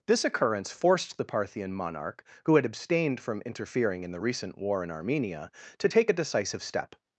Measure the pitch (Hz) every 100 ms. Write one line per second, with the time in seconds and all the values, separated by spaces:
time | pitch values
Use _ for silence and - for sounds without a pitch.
0 | - 226 302 - 120 104 98 - 175 180
1 | - - - 110 98 107 95 95 87 78
2 | 78 - - - - 156 127 107 - 170
3 | 160 123 - 104 120 113 104 127 110 90
4 | 90 87 113 120 98 - 101 98 87 80
5 | 92 151 110 78 80 - - - 196 220
6 | 226 170 156 110 98 92 - - - -
7 | _